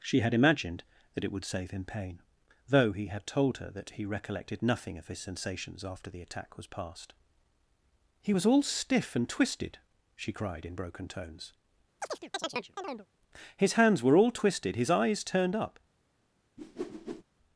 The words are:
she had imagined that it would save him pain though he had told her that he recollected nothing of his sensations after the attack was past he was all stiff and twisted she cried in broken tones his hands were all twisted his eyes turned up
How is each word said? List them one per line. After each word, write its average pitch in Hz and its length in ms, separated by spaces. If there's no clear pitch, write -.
she 135 180
had 117 120
imagined 117 500
that 98 100
it 101 80
would 98 140
save 92 260
him 95 140
pain 92 360
though 127 240
he 101 160
had - 200
told 139 320
her 90 120
that 95 200
he - 140
recollected 101 560
nothing 113 360
of 80 100
his 92 120
sensations 92 640
after 92 240
the 87 120
attack - 360
was - 80
past - 480
he - 140
was 185 140
all 269 160
stiff - 520
and 120 140
twisted - 500
she - 160
cried 92 320
in 85 100
broken 90 340
tones 82 440
his 190 180
hands 220 280
were 135 160
all 233 140
twisted 104 440
his 120 140
eyes 208 340
turned 185 320
up - 240